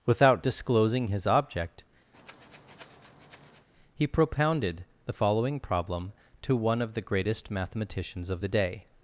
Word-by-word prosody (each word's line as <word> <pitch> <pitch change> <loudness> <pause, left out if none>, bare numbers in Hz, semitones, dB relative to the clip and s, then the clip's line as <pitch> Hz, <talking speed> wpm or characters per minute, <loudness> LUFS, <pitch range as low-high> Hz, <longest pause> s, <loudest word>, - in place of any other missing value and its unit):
Without 125 +1 +7
disclosing 120 -2 +2
his 100 -1 -3
object, 90 -12 +1 2.1
he 150 - +1
propounded 150 - +1 0.2
the - - -5
following 115 +7 +1
problem 90 -3 -4 0.3
to 130 - +1
one 115 +1 +1
of 110 -2 -5
the 115 - -4
greatest 105 +4 -2
mathematicians 95 -2 -6
of 95 0 -4
the 100 - -3
day. 95 -1 -1
110 Hz, 120 wpm, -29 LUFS, 95-125 Hz, 2.1 s, Without